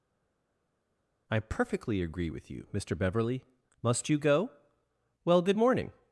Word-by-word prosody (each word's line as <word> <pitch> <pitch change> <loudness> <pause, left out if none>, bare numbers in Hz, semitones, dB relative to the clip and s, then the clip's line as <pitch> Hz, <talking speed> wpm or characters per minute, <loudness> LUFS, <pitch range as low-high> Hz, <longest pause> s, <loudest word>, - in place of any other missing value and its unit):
"I 110 0 +2
perfectly 125 - -2
agree 85 0 -4
with - - -10
you, - - -12
Mister 100 -1 -4
Beverly. 115 +6 -1 0.4
Must 120 +4 +1
you 150 - +5
go? 150 - +3 0.7
Well, 175 +1 +6
good 200 +3 +2
morning. 240 +4 +3
130 Hz, 130 wpm, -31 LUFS, -, 0.7 s, Well